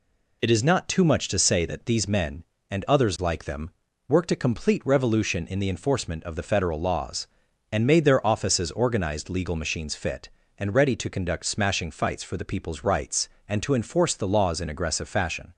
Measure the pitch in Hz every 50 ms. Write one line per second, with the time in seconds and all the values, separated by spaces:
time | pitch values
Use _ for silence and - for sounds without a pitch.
0 | _ _ _ _ _ _ _ _ - 113 117 110 117 156 185 175 - - - 190
1 | 185 160 127 92 - - - 92 - - 110 90 85 73 76 - _ - 117 113
2 | 101 101 104 101 82 71 71 80 - _ _ _ _ _ 98 95 90 - 139 143
3 | 127 104 85 82 92 85 82 78 - - 71 73 78 87 _ _ _ _ _ _
4 | _ - 131 175 170 - 175 - - 131 110 - - 214 220 - - 127 135 135
5 | 127 117 110 110 101 - - 90 85 87 95 98 101 95 90 85 - 139 139 113
6 | - - 82 78 - 87 80 82 85 - 107 101 92 87 80 76 85 90 90 76
7 | 67 60 - - - _ _ _ _ _ _ _ _ _ - 110 113 131 156 170
8 | 147 147 135 - - 107 110 - - 98 - - 90 78 - - 120 123 117 104
9 | 87 76 76 76 - - 90 92 90 87 87 80 78 - - 85 80 73 - -
10 | - 80 67 - - - _ _ _ _ _ _ 101 101 101 127 147 143 113 -
11 | - 120 - 101 90 85 82 - - - - - 104 98 95 - 90 80 - -
12 | - - 87 - - - - 87 - - - - - 85 80 71 - 101 92 78
13 | 67 - - - - - _ _ _ - 104 104 - - 139 120 110 - - 170
14 | 175 - - - 110 92 98 107 98 90 82 80 87 78 78 80 87 80 - -
15 | 90 - - 107 92 85 - - - - -